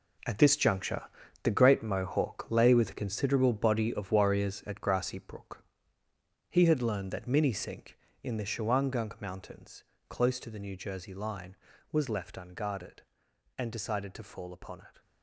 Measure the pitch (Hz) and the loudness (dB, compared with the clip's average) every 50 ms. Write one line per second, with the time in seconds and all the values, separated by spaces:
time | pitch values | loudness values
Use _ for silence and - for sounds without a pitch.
0 | _ _ _ _ - 117 104 - - 147 - - - 110 98 95 - - 98 - | _ _ _ _ -6 -6 4 4 6 4 6 4 2 2 2 0 -2 -4 -6 -6
1 | - - _ - - - _ - _ 123 101 - 123 135 139 - - 110 101 95 | -6 -12 _ -20 -20 -20 _ -2 _ 0 4 6 8 6 6 4 2 -2 -2 -2
2 | 92 92 - 101 90 - - - - - 117 113 117 123 127 120 113 - - - | -2 0 0 -2 -2 -2 -4 -14 -8 -2 2 4 6 6 6 6 4 0 -2 -6
3 | 107 95 - - - 123 139 131 127 127 117 107 - 110 107 107 107 113 - 104 | -6 -6 -2 -2 0 2 2 4 4 2 2 2 2 2 2 2 0 0 -2 -4
4 | 101 - 110 104 101 101 101 101 101 101 95 - - - 98 - - 104 95 92 | -2 2 2 4 4 4 2 2 0 -2 -4 -6 -8 -10 -10 -4 0 0 0 0
5 | - - - 95 - - - - - _ - - _ _ _ _ _ _ _ _ | -2 -6 -10 -10 -12 -12 -14 -14 -14 _ -18 -18 _ _ _ _ _ _ _ _
6 | _ _ _ _ _ _ _ _ _ _ - 175 175 165 160 123 120 113 107 101 | _ _ _ _ _ _ _ _ _ _ 4 4 6 6 4 2 2 0 0 -2
7 | 95 95 98 - - 120 127 151 156 135 107 - - - 95 - - - - _ | -4 -4 -6 -6 -4 0 2 2 2 2 0 -2 -6 -8 -10 -10 -14 -20 -20 _
8 | _ _ _ _ - 135 113 107 104 - - - 110 110 123 135 139 135 123 120 | _ _ _ _ -6 -4 -4 -4 -4 -4 -4 -4 0 0 2 2 0 0 -2 -4
9 | 113 104 - - 104 95 92 95 - - - - - - - - _ _ _ _ | -4 -4 -8 -8 -8 -8 -8 -10 -12 -14 -16 -18 -18 -20 -20 -20 _ _ _ _
10 | _ _ - - 123 127 127 - - 117 107 104 101 101 98 92 - 104 95 95 | _ _ 0 2 2 2 2 -2 -8 -10 -8 -8 -6 -6 -8 -6 -6 -6 -6 -6
11 | 90 98 92 95 104 110 104 92 90 92 98 _ _ - - _ _ _ - 151 | -8 -10 -8 -6 -6 -6 -6 -6 -10 -14 -16 _ _ -20 -20 _ _ _ -2 -2
12 | 143 123 110 95 87 - - 98 90 90 90 - 107 104 101 92 90 - - - | -2 0 -4 -4 -4 -6 -12 -14 -12 -12 -8 -6 -4 -4 -4 -6 -10 -12 -16 -20
13 | _ _ _ _ _ _ _ _ _ _ _ - 123 117 110 110 - - 110 101 | _ _ _ _ _ _ _ _ _ _ _ -6 -6 -4 -4 -6 -4 -2 -4 -2
14 | 98 98 - - 107 - - - 90 90 90 - - - 92 90 95 - _ - | -4 -6 -10 -12 -16 -12 -10 -10 -8 -8 -10 -12 -12 -12 -12 -12 -14 -20 _ -20
15 | _ _ _ _ | _ _ _ _